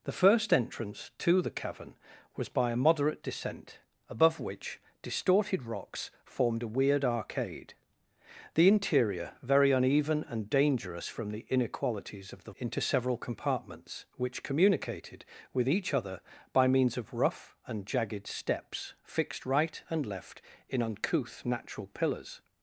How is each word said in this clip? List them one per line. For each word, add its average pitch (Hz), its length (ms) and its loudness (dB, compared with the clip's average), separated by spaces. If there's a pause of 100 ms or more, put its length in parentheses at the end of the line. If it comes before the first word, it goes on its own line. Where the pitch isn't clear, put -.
The - 200 -2
first 214 280 6
entrance 117 680 -2
to 180 240 4
the 123 80 -2
cavern - 440 -8 (400)
was - 140 -4
by 123 220 0
a 117 60 0
moderate 147 440 2
descent, - 600 -8 (280)
above 151 300 4
which 101 420 -8 (220)
distorted 180 580 2
rocks 113 480 -8 (160)
formed 117 380 0
a 117 40 -4
weird 135 380 2
arcade; 113 720 -4 (800)
the 170 120 6
interior, 117 760 2
very 139 260 4
uneven 143 540 2
and 110 260 -4
dangerous 127 580 2
from 104 220 -6
the 107 200 -6
inequalities 110 840 -2
of 98 120 -18
the 107 100 -12
into - 260 -4
several 123 380 0
compartments, 107 880 -6 (100)
which 127 260 -4
communicated 143 840 0 (260)
with 127 160 0
each 185 240 -2
other 98 300 -4 (320)
by 131 120 6
means 131 300 4
of 113 160 -6
rough 127 440 -2 (100)
and 104 200 -6
jagged 110 400 -4
steps, - 680 -6 (100)
fixed - 400 -4
right 143 460 0
and 156 160 -2
left, 98 340 -8 (300)
in 127 100 0
uncouth 113 640 -2
natural 120 440 -4
pillars. 117 520 -4 (220)